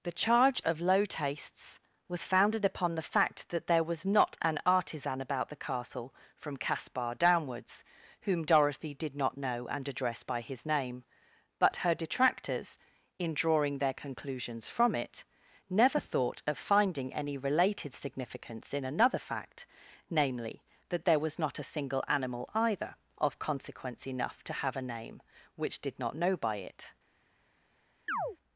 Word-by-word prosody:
The 175 -1 0
charge 245 +3 +6
of 165 0 +1
low 190 +3 +5
tastes 145 -6 -3 0.3
was 175 -1 -3
founded 205 +3 +4
upon 175 -3 +1
the 160 - -4
fact - - +2
that 170 -1 -3
there 165 -1 +5
was 165 0 -4
not 200 +2 +4
an 160 -2 +2
artisan 160 -7 +2
about 135 0 -2
the 150 - -11
castle, 125 0 -4 0.2
from 145 -3 -7
Caspar 125 -2 -2
downwards, 165 -5 +2 0.4
whom 185 -5 0
Dorothy 150 -1 +4
did 150 0 -4
not 135 -1 0
know 125 -3 -3
and 140 -1 -4
address 125 -3 -2
by 120 -2 -2
his 120 +3 -9
name; 130 -5 -1 0.6
but - - +4
her 170 - +5
detractors, 170 +11 +1 0.4
in 165 -3 -1
drawing 150 -2 +3
their 135 -1 +1
conclusions 130 -4 -7
from 240 +1 +3
it, - - -3 0.5
never 245 +10 +5
thought 125 - -1
of 150 - +1
finding 190 -11 +2
any 145 -1 -3
related 150 +3 +2
significance 125 -4 -5
in 140 -1 -1
another 165 - +4
fact, - - -7 0.4
namely, 130 -8 0 0.3
that 175 -2 -2
there 165 -4 +6
was 155 0 -2
not 155 -3 -1
a - - -2
single 135 -3 -1
animal 125 -3 -1
either, 225 -3 +1 0.2
of 150 -2 +1
consequence 135 -3 -5
enough 130 -2 -4
to - - -2
have 130 -2 -2
a 135 - -3
name, 115 -3 -8 0.3
which - - -1
did - - -6
not - - -3
know 175 +4 +1
by 110 -6 -1
it. 95 -3 -10
150 Hz, 155 wpm, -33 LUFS, 130-175 Hz, 0.6 s, charge